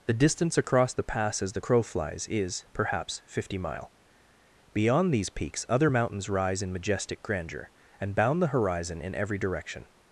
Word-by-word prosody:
The 120 - +3
distance 155 +6 +3
across 125 -2 +4
the - - -2
Pass 105 -1 -1
as 95 -1 -3
the - - -4
crow 120 -2 +4
flies - - -5
is, 100 -5 -2
perhaps, - - -2
fifty 95 - -5
mile. - - -7 0.8
Beyond 135 - +4
these 100 -7 +2
peaks - - -5
other 145 +7 +5
mountains 110 -6 0
rise 95 0 0
in 95 -2 -4
majestic 90 -2 -3
grandeur - - -5 0.3
and 100 0 -4
bound 145 - +3
the 180 - +5
horizon 85 - -1
in 95 +1 -7
every 105 -1 -2
direction. 90 -5 -5
105 Hz, 170 wpm, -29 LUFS, 95-125 Hz, 0.8 s, other